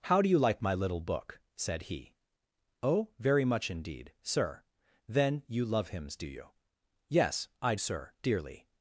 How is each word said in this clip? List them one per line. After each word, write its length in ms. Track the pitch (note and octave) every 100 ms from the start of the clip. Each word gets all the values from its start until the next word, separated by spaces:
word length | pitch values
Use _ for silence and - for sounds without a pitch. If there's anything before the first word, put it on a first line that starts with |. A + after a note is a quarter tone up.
"How 160 | - F#3
do 80 | G3
you 100 | E3+
like 220 | B2 G#2
my 120 | G2+
little 260 | F#2+ F#2+ F2
book?" 400 | E2+ D#2+ - - _
said 280 | - - D#2+
he. 320 | - D#2 A#1+ _ _ _ _ _ _ _
"Oh, 300 | B2 F3+ A3 _
very 260 | C3+ C#3+
much 240 | B2+ A#2 -
indeed, 440 | E2+ E2 C2 - _
Sir." 400 | - D3+ F2+ C2 _ _ _ _ -
"Then 360 | A#2+ C#3 C#3+
you 180 | - A#2
love 260 | A#2 A2 G2
hymns, 260 | F2+ D2
do 120 | - D#2
you?" 260 | B1+ - _ _ _ _ _ _
"Yes, 420 | D#3+ F#2+ - - _
I 140 | B2 A2
Sir, 360 | - E2+ C2 _
dearly." 460 | C3 G2+ C#2+ - _ _